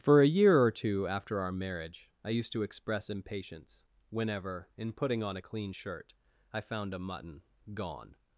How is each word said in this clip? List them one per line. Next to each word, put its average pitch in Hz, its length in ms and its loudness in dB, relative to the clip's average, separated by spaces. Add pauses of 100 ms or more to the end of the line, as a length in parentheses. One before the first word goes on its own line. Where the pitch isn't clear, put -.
For 147 180 8
a 143 60 10
year 180 340 8
or 120 120 6
two 98 360 -2
after 98 320 -4
our 92 120 -2
marriage, 92 600 -8 (140)
I 104 40 -6
used 113 240 -4
to 110 100 -2
express - 440 -6
impatience, 95 800 -10 (240)
whenever, 98 680 -4
in 110 160 -6
putting 117 320 -2
on 98 100 -4
a 92 60 -8
clean 101 340 -8
shirt, - 440 -12 (380)
I 107 100 -6
found 101 340 -8
a - 20 -8
mutton 82 460 -10 (320)
gone. 71 400 -10 (220)